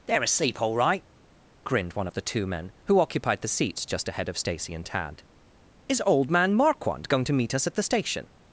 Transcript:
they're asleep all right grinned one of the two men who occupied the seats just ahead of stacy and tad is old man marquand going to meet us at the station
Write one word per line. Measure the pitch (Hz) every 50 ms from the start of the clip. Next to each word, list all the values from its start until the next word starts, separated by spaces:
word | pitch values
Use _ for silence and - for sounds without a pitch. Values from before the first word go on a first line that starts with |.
| _
they're | - 233 208 120
asleep | - - - 165 131 - -
all | 113 110 113
right | 120 123 156 190 226 - - - - - _ - - - - - - -
grinned | - 135 110 90 87 -
one | 107 98
of | 87 -
the | 98
two | - - - 117 98
men | 95 92 80 82 95 - - -
who | - 196 190
occupied | 160 - - 143 - 123 107 -
the | - 110
seats | - - 151 101 - - -
just | - 95 85 - -
ahead | - - 92 92
of | 87 -
stacy | - 101 87 80 - - 85
and | 80 85
tad | - - 98 82 73 73 - - - _ - - - _ - - - _ - - -
is | 269 240 -
old | 196 170 135 139 131
man | 170 175 180 190 202
marquand | 220 277 311 294 - - - 76 67 78 -
going | 143 131 123
to | -
meet | 143 131 120 110 -
us | 135 -
at | 175 -
the | -
station | 208 - - 220 - - - - - - - - - -